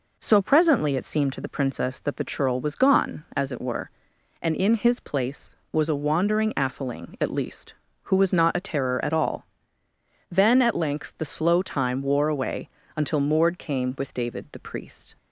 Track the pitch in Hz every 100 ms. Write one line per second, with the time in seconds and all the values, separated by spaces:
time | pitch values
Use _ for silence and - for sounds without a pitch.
0 | _ _ - 208 - 285 339 277 151 135
1 | - 151 139 135 139 - 135 - 131 -
2 | - - - - 135 127 151 - - 226
3 | - 151 - - 139 135 127 - - _
4 | _ _ _ _ 170 151 190 226 240 247
5 | - 139 127 143 - _ _ 156 156 143
6 | 147 160 202 214 220 - 135 - 131 80
7 | 80 - - 143 - - - - _ _
8 | - 190 190 175 165 180 - 147 131 127
9 | 147 160 135 - _ _ _ _ _ _
10 | _ _ _ 180 208 254 233 - 156 147
11 | - _ 156 - 160 175 190 147 127 127
12 | 139 143 151 147 113 95 147 _ _ -
13 | 147 147 143 156 165 175 - 135 127 127
14 | 139 - 120 104 - 120 - 120 127 -
15 | - - _